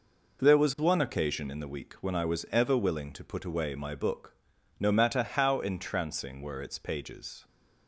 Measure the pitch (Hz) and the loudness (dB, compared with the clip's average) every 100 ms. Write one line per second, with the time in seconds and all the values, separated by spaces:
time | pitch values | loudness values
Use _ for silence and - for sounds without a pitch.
0 | _ _ _ _ 139 147 147 131 160 180 | _ _ _ _ 8 8 6 2 2 2
1 | 147 - 76 71 71 73 73 71 - - | 2 2 0 0 -4 -6 -6 -8 -10 -6
2 | 95 90 85 85 - 113 123 131 98 78 | -2 0 0 -2 0 0 2 2 2 0
3 | 71 71 - 92 90 82 76 69 73 73 | -6 -12 -8 -6 -4 -2 -2 -4 -6 -2
4 | 107 - - _ _ _ _ _ 104 104 | -2 -2 -10 _ _ _ _ _ 2 4
5 | 117 131 117 - 135 135 98 90 - 95 | 4 2 -2 0 0 0 -2 -4 -4 -4
6 | 80 - 69 67 71 67 69 - - 76 | -2 -6 -10 -8 -8 -8 -8 -8 -6 -6
7 | 69 52 - - - _ _ _ | -6 -14 -14 -16 -20 _ _ _